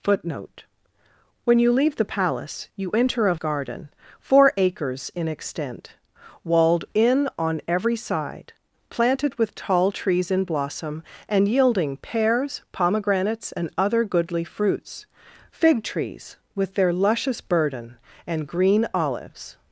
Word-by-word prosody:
Footnote: 195 -5 -2 0.8
"'When 240 -1 +6
you 240 0 +5
leave 285 +5 +2
the - - +2
palace - - -3
you 195 -3 -5
enter 235 -1 +2
a 180 - +2
garden, 145 -3 -5 0.3
four 275 0 +7
acres 150 -9 -1
in 170 -2 -3
extent, 155 -2 -7 0.5
walled 165 0 +3
in 255 +6 +4
on 160 -1 -1
every 185 +8 +1
side, 230 - -6 0.4
planted 260 +3 +1
with 225 -3 0
tall 185 0 +1
trees 180 -2 -1
in 190 0 +2
blossom, 155 -1 -4 0.3
and 200 -1 +3
yielding 210 - +2
pears, 230 - -1
pomegranates, 200 +3 0
and 170 -2 -4
other 220 +5 +2
goodly 170 -4 -1
fruits, 210 - -3 0.5
fig 320 -9 +3
trees - - -6 0.2
with 195 -1 -2
their 185 -3 +2
luscious 220 +7 +1
burden 130 -9 -2 0.3
and 160 -3 -4
green 190 +7 +3
olives. 155 -9 -4
190 Hz, 130 wpm, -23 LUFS, 165-230 Hz, 0.8 s, four